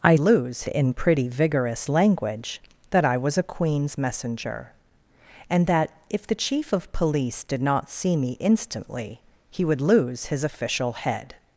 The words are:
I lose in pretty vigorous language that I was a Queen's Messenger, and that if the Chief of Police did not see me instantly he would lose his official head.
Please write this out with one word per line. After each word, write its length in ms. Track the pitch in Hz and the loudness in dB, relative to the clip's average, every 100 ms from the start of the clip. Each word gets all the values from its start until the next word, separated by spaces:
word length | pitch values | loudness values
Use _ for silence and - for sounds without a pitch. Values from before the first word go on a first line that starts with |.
I 120 | 170 160 | 6 6
lose 440 | 165 220 123 120 - | 6 2 2 -6 -4
in 260 | - 131 | 0 0
pretty 340 | 127 - 151 123 | 2 2 2 0
vigorous 600 | 123 160 147 123 113 - | 0 0 2 -2 -4 -2
language 720 | 151 208 185 107 110 - - - _ - | 2 4 2 -2 -6 -10 -14 -18 _ -2
that 140 | 185 | 2
I 120 | 151 123 | 2 2
was 200 | 139 185 | 0 0
a 60 | |
Queen's 560 | - - 165 147 143 - | -4 -2 0 0 -2 -2
Messenger, 760 | 131 - 120 220 117 113 - _ _ _ _ _ - - - | -4 -4 -6 -6 -6 -10 -12 _ _ _ _ _ -20 -20 -2
and 160 | 175 175 | 2 4
that 240 | 170 156 - _ | 2 0 -6 _
if 180 | 208 - | -8 -4
the 80 | |
Chief 380 | 220 - 277 302 | -4 -2 -2 -2
of 180 | 190 - | -4 -2
Police 520 | - 165 147 127 - | 0 2 2 -2 -6
did 160 | - 135 | -6 -2
not 300 | 139 139 - | 0 0 -2
see 260 | - 185 165 | -4 0 0
me 200 | 127 127 | 0 -2
instantly 800 | 190 220 - - - 123 107 117 _ _ _ | 2 2 0 -10 -8 -10 -10 -14 _ _ _
he 140 | - | -2
would 180 | 165 143 | 0 2
lose 440 | 147 180 123 123 - | 6 4 4 -6 -4
his 160 | 143 | -4
official 500 | 147 - 117 - 123 | -4 -4 -6 -2 -4
head. 420 | 113 139 107 - - _ | -2 -4 -4 -8 -20 _